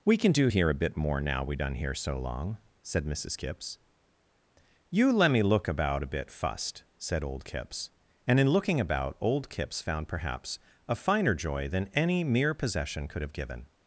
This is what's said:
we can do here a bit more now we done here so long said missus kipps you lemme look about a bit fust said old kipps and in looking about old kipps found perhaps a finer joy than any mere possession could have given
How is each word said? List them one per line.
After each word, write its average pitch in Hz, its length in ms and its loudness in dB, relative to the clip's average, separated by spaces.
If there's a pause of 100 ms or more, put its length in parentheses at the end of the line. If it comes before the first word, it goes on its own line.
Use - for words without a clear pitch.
we 220 140 6
can 208 140 6
do 139 160 6
here 95 240 4
a 73 140 0
bit 80 120 -2
more 73 240 0
now 67 240 -2
we 69 140 -4
done 69 180 -4
here 67 220 -4
so 69 240 -4
long 67 400 -6 (240)
said 82 200 -2
missus 76 320 -6
kipps - 440 -10 (1120)
you 240 200 4
lemme 165 300 6
look 101 260 4
about 71 360 0
a 69 100 -6
bit 69 160 -6
fust - 540 -8 (160)
said 82 240 -4
old 67 200 -8
kipps - 460 -10 (380)
and 123 120 6
in 135 100 6
looking 175 300 2
about 71 400 -2
old 131 300 -2
kipps - 320 -6
found 78 260 -4
perhaps 73 520 -6 (280)
a 120 80 -2
finer 185 380 0
joy 71 340 -2
than 95 280 -2
any 175 280 2
mere 139 300 0
possession 78 540 -4
could 76 160 -6
have 71 100 -8
given 64 340 -8 (180)